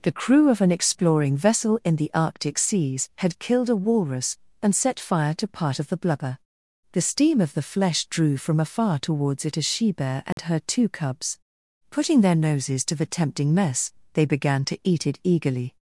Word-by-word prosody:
The 175 - +1
crew 280 - +5
of 230 -5 +2
an 185 -2 +5
exploring 160 -5 +2
vessel 220 +5 +2
in 165 -2 +2
the 150 0 -2
Arctic 155 -2 -2
Seas 135 -10 0
had 180 -3 -2
killed 245 +1 0
a 240 - +3
walrus, 185 - -1 0.2
and 205 -2 +3
set 260 +5 +1
fire 155 -4 -1
to 215 - -4
part 155 -9 -4
of 155 -2 -6
the 185 - -2
blubber. 145 -6 -3 0.5
The 180 - +1
steam 290 - +3
of 160 -7 0
the 155 - -2
flesh 180 +2 0
drew 155 -4 0
from 160 +3 -1
afar 175 +3 0
towards 145 -1 -2
it 155 +1 -4
a - - -1
she 215 +9 +1
bear 135 -5 -5
and 180 - -6
her 170 -1 -2
two 225 +8 0
cubs. 135 -5 -5 0.5
Putting 295 -3 +4
their 185 -4 +4
noses 140 -5 0
to 170 - -1
the 160 - -2
tempting 150 -2 -1
mess, 170 -9 +1 0.2
they 155 - +3
began 140 -2 0
to - - -4
eat 175 -5 0
it 145 -2 -3
eagerly. 140 -8 -1
160 Hz, 195 wpm, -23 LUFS, 145-195 Hz, 0.5 s, crew